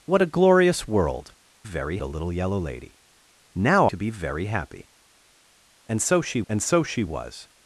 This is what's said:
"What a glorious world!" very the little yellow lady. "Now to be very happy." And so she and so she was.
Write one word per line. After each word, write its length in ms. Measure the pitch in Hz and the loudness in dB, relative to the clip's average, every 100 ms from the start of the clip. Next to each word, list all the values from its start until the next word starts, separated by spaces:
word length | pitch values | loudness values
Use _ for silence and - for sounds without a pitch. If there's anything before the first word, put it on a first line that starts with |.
"What 160 | - 190 | 2 2
a 40 | |
glorious 600 | 175 170 185 185 180 170 - | 2 4 6 6 4 2 0
world!" 480 | 196 156 62 - _ _ _ | 2 2 -2 -10 _ _ _
very 360 | 107 82 71 92 | -10 -6 -4 -4
the 80 | 69 | -6
little 240 | 76 85 | -6 -4
yellow 280 | 87 92 98 | -2 -2 -2
lady. 380 | 80 60 - _ _ _ _ _ _ | -4 -8 -14 _ _ _ _ _ _
"Now 340 | 87 113 196 123 | -2 2 4 2
to 100 | 87 | 0
be 120 | 104 | -6
very 360 | 107 78 73 98 | -6 -6 -4 -4
happy." 420 | 107 76 90 - _ _ _ _ _ _ _ _ _ - | -4 -6 -14 -20 _ _ _ _ _ _ _ _ _ -6
And 140 | 113 | -2
so 200 | - 180 | 2 0
she 200 | - 127 98 | 0 -4 -2
and 140 | 107 | -2
so 200 | - 175 | 2 2
she 200 | 156 - | 2 -4
was. 460 | 92 69 58 - - _ | -4 -6 -10 -16 -20 _